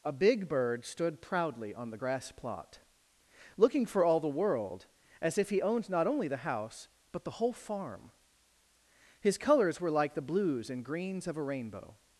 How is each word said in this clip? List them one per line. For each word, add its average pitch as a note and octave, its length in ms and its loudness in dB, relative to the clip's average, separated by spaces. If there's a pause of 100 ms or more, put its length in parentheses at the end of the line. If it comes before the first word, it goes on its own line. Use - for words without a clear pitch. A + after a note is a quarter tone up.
A D3+ 80 -2
big F#3+ 360 4
bird B2 360 0
stood - 380 -4
proudly B2 540 -2
on A#2 160 -8
the A2 60 -12
grass C3 360 -4
plot, - 480 -10 (800)
looking B3 280 6
for F#3 180 2
all E3 160 6
the D#3 80 0
world C3+ 580 0 (340)
as E3 180 0
if G3+ 120 0
he G3 100 2
owned G#3+ 300 0
not F3 180 2
only B3+ 200 0
the C3 100 -2
house, A#2 500 -6 (240)
but E3+ 120 -8
the D#3 80 -6
whole A#3 220 -2
farm. D#3 580 -8 (1080)
His G3 180 2
colors A#3 420 4
were E3+ 100 0
like D3 260 2
the D#3 80 -4
blues C#3 480 0
and B2+ 140 -6
greens F3 420 -6
of D#3 120 -4
a D#3+ 40 -4
rainbow. A#2+ 540 -6 (240)